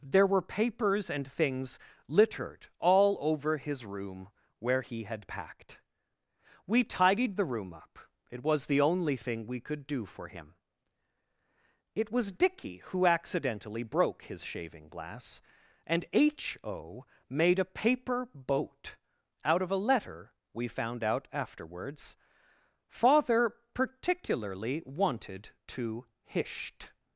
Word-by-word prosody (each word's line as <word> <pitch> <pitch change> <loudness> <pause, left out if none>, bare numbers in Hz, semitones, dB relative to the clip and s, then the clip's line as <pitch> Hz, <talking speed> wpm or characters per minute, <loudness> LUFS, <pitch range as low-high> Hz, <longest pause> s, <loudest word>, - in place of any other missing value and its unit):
There 190 +8 +6
were 195 -1 +4
papers 205 0 0
and 140 -2 -3
things 130 -4 -1 0.3
littered 210 - +3
all 195 +3 +6
over 155 +1 +1
his 140 -4 -6
room 100 -1 -9 0.3
where 125 +3 +1
he 115 -3 -7
had 110 -1 -8
packed. - - -11 0.9
We 240 +5 +5
tidied 200 +2 +4
the 200 - +2
room 110 - -5
up, 80 - -20 0.3
it 125 0 -10
was 150 -2 +2
the 145 -1 +4
only 155 -1 +3
thing 115 -3 -5
we 125 +1 -5
could 150 +2 -7
do 135 -6 -3
for 95 - -12
him. 80 -3 -15 1.4
It 220 +1 -1
was 230 -4 0
Dicky 355 - 0
who 185 - 0
accidentally 130 - +1
broke 115 - +1
his - - -10
shaving 80 -2 -9
glass, 80 0 -9 0.5
and 170 +2 +1
H 300 +1 +3
O - - -9 0.2
made 170 +6 +4
a 190 - +4
paper 245 +6 0
boat 140 +2 -3 0.5
out 165 +4 +4
of 185 - -3
a 195 - +2
letter 230 +4 0 0.2
we 120 +2 -3
found 115 +1 -4
out 110 0 0
afterwards 90 - -7 0.7
Father 240 -3 +5 0.2
particularly 165 - -2
wanted 125 - -3 0.2
to 115 -1 -5 0.2
hisht. - - -5
145 Hz, 130 wpm, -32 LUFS, -, 1.4 s, There